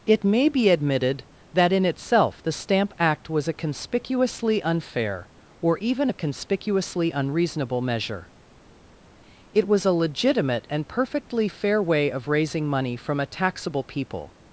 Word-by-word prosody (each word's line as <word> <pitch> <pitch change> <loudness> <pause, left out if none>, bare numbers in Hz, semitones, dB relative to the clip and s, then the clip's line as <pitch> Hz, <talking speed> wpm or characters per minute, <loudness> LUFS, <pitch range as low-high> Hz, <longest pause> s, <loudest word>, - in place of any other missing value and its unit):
It 220 -1 +4
may 230 +9 +5
be 255 -9 +4
admitted 135 -5 +2 0.3
that 180 -1 +5
in 190 -1 +4
itself 200 +5 +2
the 160 - -2
Stamp 195 +5 0
Act 160 -2 +1
was 155 -1 -1
a 165 - 0
conspicuously 230 - -1
unfair 120 - -3 0.3
or 165 -1 +2
even 255 +6 0
a 250 - +1
conspicuously 180 +2 -2
unreasonable 140 -3 -1
measure. 120 -3 -4 1.2
It 215 -2 +3
was 205 -2 +3
a 190 - +5
legitimate 165 - +1
and 150 0 -3
perfectly 245 -4 -2
fair 205 +2 +1
way 150 -5 +2
of 135 +1 -7
raising 150 +1 +1
money 130 -3 -1
from 145 +3 -4
a 140 - -1
taxable 180 -5 -2
people. 135 0 -8
165 Hz, 145 wpm, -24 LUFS, 145-205 Hz, 1.2 s, may